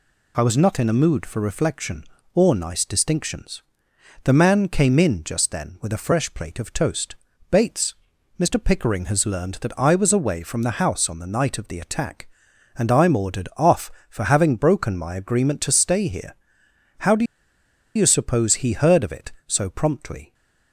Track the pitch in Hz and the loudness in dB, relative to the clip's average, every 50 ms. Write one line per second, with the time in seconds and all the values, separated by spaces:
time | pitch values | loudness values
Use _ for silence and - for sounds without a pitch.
0 | _ _ _ _ _ _ _ 123 120 123 110 135 170 196 - - 120 113 107 123 | _ _ _ _ _ _ _ 0 2 2 4 4 2 2 2 0 0 2 2 4
1 | 147 175 156 107 - - - 110 104 104 - - 156 160 - - - - 87 80 | 4 2 2 0 -4 -6 -6 -4 -4 -4 -2 -2 -4 -4 -4 -6 -10 -10 -10 -10
2 | - - - _ _ _ _ 170 185 185 131 92 82 82 87 - - _ - - | -12 -18 -20 _ _ _ _ 4 4 4 4 2 -2 -6 -4 -6 -6 _ -2 -2
3 | - - 156 156 - - - - - - - - _ _ _ _ _ _ _ _ | 0 0 -2 -2 -4 -8 -10 -12 -14 -16 -18 -18 _ _ _ _ _ _ _ _
4 | _ - - - _ - 127 147 170 185 202 208 202 180 - - 147 131 127 151 | _ -20 -20 -4 _ 4 6 6 6 6 4 2 0 0 2 2 2 4 4 4
5 | 185 170 107 82 78 - 82 82 - - - 82 73 73 90 - - 107 107 - | 4 2 2 -2 -6 -8 -4 -4 -4 -2 -4 -8 -10 -12 -14 -12 -8 -6 -6 -6
6 | - - 165 170 - - - - - 80 - - 110 - _ - 170 113 - - | -2 0 0 0 0 -6 -8 -10 -10 -10 -8 -10 -10 -8 _ -2 -2 -2 -2 -4
7 | - _ - _ _ _ _ _ - _ 175 196 240 - _ - - - - _ | -10 _ -12 _ _ _ _ _ -6 _ 2 2 2 2 _ -6 -6 -6 -8 _
8 | _ _ _ _ _ _ _ - 175 175 - 226 - - - - - 120 104 90 | _ _ _ _ _ _ _ -4 -2 0 0 0 2 2 2 2 2 -2 -2 -2
9 | 90 90 104 98 - 107 98 87 87 92 95 - - 117 - - 127 147 170 185 | -2 -4 -2 -2 -2 -2 -4 -4 -6 -8 -8 -8 -8 -8 -4 0 2 2 4 4
10 | 208 - 208 208 147 107 90 85 85 - - 117 113 120 107 - 185 160 120 - | 2 2 0 0 0 -2 -4 -4 -8 -8 -4 -4 -4 -4 -2 -2 -2 -2 0 -2
11 | - - 85 82 87 90 101 117 143 127 - - 101 - 87 85 82 _ - - | -6 -6 -6 -10 -10 -6 -2 -2 -2 -2 -2 -6 -10 -10 -12 -12 -10 _ -6 -6
12 | 143 87 - _ - - - _ _ _ _ _ _ _ _ - 120 113 - 135 | -6 -8 -10 _ -20 -20 -20 _ _ _ _ _ _ _ _ -4 0 2 4 4
13 | 170 185 143 104 98 95 90 98 90 - - - 147 175 - - - - - - | 6 4 4 2 0 -2 -4 -6 -10 -10 -4 2 4 4 4 4 -2 -16 -18 -20
14 | _ _ - - 110 - 139 151 170 160 127 101 - 156 202 - - 113 95 87 | _ _ -8 -6 0 2 4 4 4 2 2 2 4 2 2 2 0 -4 -4 -4
15 | 80 85 90 95 98 - 120 123 131 143 147 147 - 147 131 - - - 175 202 | -6 -8 -8 -10 -6 -2 0 0 0 0 -2 -2 -2 0 0 0 2 0 0 -2
16 | 208 139 90 85 - - - _ _ _ _ _ _ _ _ _ _ _ _ _ | -2 -4 -6 -8 -10 -12 -18 _ _ _ _ _ _ _ _ _ _ _ _ _
17 | - 185 220 214 233 - _ _ _ _ _ _ _ _ _ _ _ _ _ 220 | 2 2 2 2 0 -4 _ _ _ _ _ _ _ _ _ _ _ _ _ 2
18 | 190 - - 143 135 - - 117 117 107 - - - 123 107 - 139 160 180 165 | 2 4 2 2 0 0 0 0 2 0 0 0 0 -4 0 2 4 4 4 4
19 | - - - - - - - - _ - - - 104 92 _ - - 156 151 - | 2 -2 -8 -12 -14 -18 -18 -18 _ -6 -6 -4 -4 -6 _ -2 -2 -2 -2 -4
20 | - - - - 78 _ _ _ _ _ _ _ _ _ | -10 -14 -14 -14 -14 _ _ _ _ _ _ _ _ _